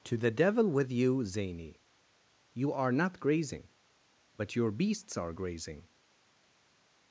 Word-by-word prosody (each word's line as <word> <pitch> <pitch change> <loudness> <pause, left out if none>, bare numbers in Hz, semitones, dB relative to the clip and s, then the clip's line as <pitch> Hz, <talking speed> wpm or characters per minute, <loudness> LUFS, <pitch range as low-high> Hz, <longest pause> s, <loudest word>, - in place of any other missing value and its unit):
"To 120 - -2
the 120 +1 +2
devil 200 - +5
with 140 -7 +1
you, 130 +1 +3
zany! 90 - -7 0.7
You 140 +5 -1
are 130 -3 +1
not 180 +8 +1
grazing! 150 +1 0 0.7
But - - -5
your 115 -2 +2
beasts 200 - -2
are 85 -1 -5
grazing!" 85 -4 -8
125 Hz, 125 wpm, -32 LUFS, 95-150 Hz, 0.7 s, devil